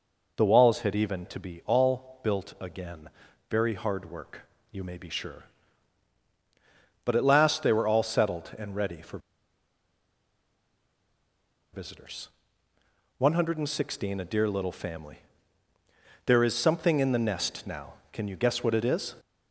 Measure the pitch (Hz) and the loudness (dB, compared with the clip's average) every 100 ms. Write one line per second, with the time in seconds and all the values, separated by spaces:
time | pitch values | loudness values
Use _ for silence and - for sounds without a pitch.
0 | _ _ _ - 104 113 123 110 107 104 | _ _ _ 0 6 8 8 6 -2 0
1 | 104 92 90 92 90 85 - 123 131 123 | -2 -4 -6 -10 -10 -10 0 2 2 0
2 | - - 110 101 - - 92 82 87 82 | -8 -6 -2 -2 -4 -12 -10 -8 -10 -12
3 | 78 _ - _ _ 110 117 98 110 95 | -16 _ -20 _ _ 0 0 -2 -4 -4
4 | 87 82 73 - - _ _ 98 92 90 | -8 -12 -12 -18 -20 _ _ -10 -8 -10
5 | 85 - 85 71 - _ _ _ _ _ | -8 -8 -8 -12 -20 _ _ _ _ _
6 | _ _ _ _ _ _ _ _ _ _ | _ _ _ _ _ _ _ _ _ _
7 | - 113 135 143 151 - 127 110 110 110 | -2 2 4 6 4 2 2 2 4 2
8 | 107 - 104 85 - - 104 98 98 82 | 2 0 0 -2 -10 -12 -8 -4 -4 -6
9 | - 95 _ _ _ _ _ _ _ _ | -12 -14 _ _ _ _ _ _ _ _
10 | _ _ _ _ _ _ _ _ _ _ | _ _ _ _ _ _ _ _ _ _
11 | _ _ _ _ _ _ _ 98 87 78 | _ _ _ _ _ _ _ -14 -12 -16
12 | - - - _ _ _ _ _ _ _ | -16 -16 -16 _ _ _ _ _ _ _
13 | _ _ 139 165 165 156 147 - - - | _ _ 2 2 0 -2 -4 -4 -6 -4
14 | 98 98 87 107 107 98 92 - 90 82 | -4 -4 -2 0 2 0 -4 -6 -8 -8
15 | 76 73 _ _ _ _ _ _ _ _ | -12 -18 _ _ _ _ _ _ _ _
16 | _ - - 123 120 - 165 170 175 151 | _ -6 4 6 6 4 2 2 2 2
17 | 135 120 113 92 - - - 78 69 - | 2 2 0 -2 -6 -6 -10 -10 -10 -18
18 | _ - 104 90 120 - 117 110 117 175 | _ -6 -6 0 0 2 0 2 0 -2
19 | - - _ _ _ | -4 -14 _ _ _